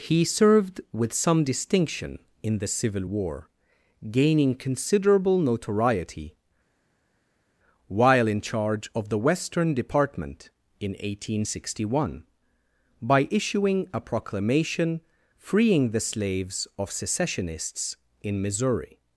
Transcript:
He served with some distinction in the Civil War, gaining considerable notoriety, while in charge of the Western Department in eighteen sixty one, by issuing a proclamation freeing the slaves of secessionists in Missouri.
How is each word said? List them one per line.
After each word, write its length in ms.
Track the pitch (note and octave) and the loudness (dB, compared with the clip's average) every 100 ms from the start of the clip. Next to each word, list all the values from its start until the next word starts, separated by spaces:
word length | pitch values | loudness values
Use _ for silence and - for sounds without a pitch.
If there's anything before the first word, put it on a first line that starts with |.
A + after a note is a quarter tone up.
| - | 2
He 180 | E3 | 2
served 560 | E3 - G#3+ G#3+ F#3+ - - | 2 4 6 6 2 -10 -10
with 220 | A2 A2+ | -4 -2
some 300 | - - E3 | 0 2 2
distinction 720 | C3+ B2+ - G3 D#3 - C#2+ C2 _ _ | 2 -2 0 0 0 -4 -10 -12 _ _
in 160 | A2 G#2+ | -4 -2
the 80 | |
Civil 400 | G2+ - A#2 G2 | -2 -2 -2 -4
War, 480 | F#2 G#2 F2+ C#2 - _ _ _ _ _ A2 | -4 -4 -4 -6 -14 _ _ _ _ _ -2
gaining 440 | A#2+ D3+ D#3 C3+ | 2 4 4 2
considerable 840 | B2+ C3+ C3 - G3+ G3+ G3+ F#3+ F#3+ | 0 -4 -4 0 2 4 4 4 2
notoriety, 1000 | C#3+ A#2 - G#2 A#2+ G#2 D#2+ - D2+ _ _ _ _ _ _ _ _ _ _ _ _ _ _ _ _ | 2 0 -2 0 2 0 -4 -12 -14 _ _ _ _ _ _ _ _ _ _ _ _ _ _ _ _
while 400 | G2 B2+ C3 A2 | 2 6 6 4
in 140 | G#2 | 0
charge 480 | - A#2 G#2+ G#2+ - | -2 -2 -2 -2 -4
of 140 | A#2 G#2 | -8 -2
the 100 | G#2+ | 0
Western 560 | B2+ F3+ - F3 E3 | 0 0 -2 -2 0
Department 760 | B2+ - D3 C#3+ - D2 C#2+ - _ _ _ | 0 0 0 0 -2 -10 -12 -20 _ _ _
in 160 | G2+ F#2+ | -8 -6
eighteen 460 | G#2 G2+ - G#2+ | -6 -6 -4 -4
sixty 440 | G#2+ F2+ - - G#2+ | -4 -6 -10 -6 -2
one, 360 | C3+ A#2 C#2 - _ _ _ _ _ _ _ | 0 -2 -6 -16 _ _ _ _ _ _ _
by 240 | A#2 C#3 C#3+ | 2 2 2
issuing 580 | G#3 - G#3 G3+ F#3+ F3+ | -2 0 0 2 0 -2
a 80 | A2+ | -8
proclamation 1000 | - A2+ - G2+ G#2 C#3+ D#3 - E3 E3 _ _ _ | -4 -6 -4 -4 2 2 0 -2 -2 -2 _ _ _
freeing 540 | _ - G3 A#3 E3 B2 | _ 0 2 4 4 4
the 100 | A2 | 0
slaves 680 | - A2 G2+ F#2+ F#2 - - - | -2 -2 -2 -2 -4 -8 -10 -6
of 140 | G2 | -6
secessionists 1040 | - G2 - F3 - F2 D#2+ - - - - _ _ | -6 -4 -2 -2 -2 -4 -6 -8 -6 -8 -10 _ _
in 220 | G#2 G2+ | -4 -2
Missouri. 560 | G2 G2 C3 G#2 - - _ | -2 0 0 0 -4 -18 _